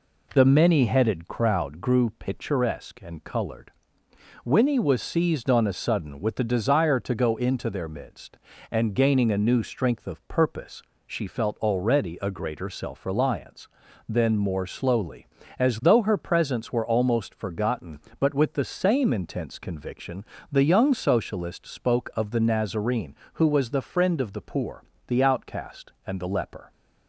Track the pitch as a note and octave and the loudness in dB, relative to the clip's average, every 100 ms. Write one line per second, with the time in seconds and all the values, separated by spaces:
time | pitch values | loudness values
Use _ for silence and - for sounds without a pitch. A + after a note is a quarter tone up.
0 | _ _ _ C3+ C3 C#3+ F3 D#3+ A2+ B2+ | _ _ _ 4 6 8 6 6 4 4
1 | A#2 E2+ E2+ - A2+ F#2+ C#2+ D#2+ A#2+ B2+ | 2 0 -6 -2 0 2 -2 -4 2 2
2 | A#2 _ - F#2+ - C3+ B2 D#2+ - - | 2 _ -8 -8 -2 0 0 -4 -12 -16
3 | F2+ E2 - A#2+ F2+ B1 - _ _ _ | -12 -12 -6 -4 -4 -8 -18 _ _ _
4 | _ _ - - A#2+ D3+ C4+ C#4 D#3 B2+ | _ _ -20 -12 2 4 4 2 2 0
5 | - E3 F3 D3+ - A#2+ G#2+ F#2 - G#2 | 0 0 2 0 2 2 2 -2 0 -2
6 | D2+ C#2 G2+ - A#2 A#2+ G#2+ D3 D#3+ C3 | -2 -4 -4 -2 0 0 2 2 2 0
7 | - A2+ A#2+ A2+ B2 B2+ A#2 F#2+ D#2+ D#2 | -2 0 0 2 0 0 -4 -6 -8 -10
8 | B1 - - - _ - - A2 A#2 G2+ | -14 -18 -20 -20 _ -20 -4 -2 0 2
9 | C3+ C3+ A#2+ G2+ G#2+ B2 G#2 - B2+ A#2+ | 2 4 2 2 2 2 0 -2 -2 -2
10 | - - _ - D#3+ - - - _ _ | -6 -10 _ 0 0 -2 -12 -20 _ _
11 | _ - G2+ - A2 - G#2+ F#2+ G2 C#3 | _ -8 -8 -2 -2 0 -2 0 2 0
12 | F#2+ E2+ G2 F#2 E2 D2+ F#2 - D#2 C2+ | 0 -4 -6 -4 -6 -6 -8 -6 -10 -8
13 | F#2+ G2+ C3+ G#2 - - - _ - - | -4 -2 0 -2 -8 -20 -20 _ -20 -20
14 | - A2+ A2+ G#2+ G2+ F#2+ F#2 - C3 A#2+ | -4 2 2 2 0 -2 -4 -4 0 0
15 | F2 B1 - _ - - B2+ A2 C#3 A#3 | -2 -10 -20 _ -20 -2 -2 2 4 4
16 | G3+ G#3+ - E3+ C#3+ A#2+ - A#2+ A2+ A#2 | 4 -2 0 0 0 -2 -2 -4 0 2
17 | B2+ A#2 - _ G2 E2+ A2 B2 - A#2+ | 2 0 -2 _ -8 -2 -2 -2 -8 -14
18 | - - C#3 C#3+ D3+ - B2+ - F#3 C4 | -16 -2 -2 2 0 0 -6 -2 0 2
19 | B3 A2 F2 - D#2 - - D#2+ D2+ - | 2 0 -4 -6 -8 -10 -10 -8 -10 -12
20 | - F2+ - - - C#3 C#3+ F#3 C#4 B3+ | -12 -12 -12 -20 -2 0 2 4 2 2
21 | - A#2+ - F#2+ E2+ - - - B2+ A#2+ | 2 2 0 -6 -6 -8 -16 -4 0 0
22 | - - G#2+ A2+ A2+ A2 G#2+ G#2+ A2 B2+ | -2 -4 -2 0 2 2 0 -2 -2 -2
23 | D2+ - - - D#3+ D3 A#2+ C3+ - F3+ | -6 -14 -20 0 2 2 0 -4 -4 0
24 | F3+ D#3+ A2 G2+ - C#3+ G#2+ A#1 _ _ | 0 0 -4 -6 -6 -4 -4 -8 _ _
25 | _ B2 C3+ C3 - G2 A#1+ - - _ | _ 2 2 0 -4 -10 -10 -16 -20 _
26 | - F#2+ F2+ F#2+ - - - _ _ _ | -8 -6 -2 -4 -4 -12 -20 _ _ _